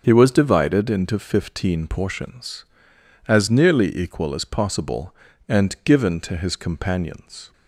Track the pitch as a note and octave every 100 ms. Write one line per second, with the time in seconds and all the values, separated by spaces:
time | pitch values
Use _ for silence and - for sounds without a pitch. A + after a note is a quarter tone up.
0 | - A#2 C3+ - C#3+ F2 D2 F#2 A2 G2+
1 | F#2 G#2 - G#2 - - F#2+ E2 E2 -
2 | F#2+ - - B2 - - _ _ _ _
3 | _ _ - A2 G2+ A#2+ F3 D3 F#2+ -
4 | F2 - D#2 D2 - - G2+ - C#2+ A#1
5 | D#2 _ - _ - G#2 F#2+ - - C#3+
6 | G#2+ E2 - E2+ F2+ - F2+ E2 - F#2
7 | E2 D#2+ _ - - _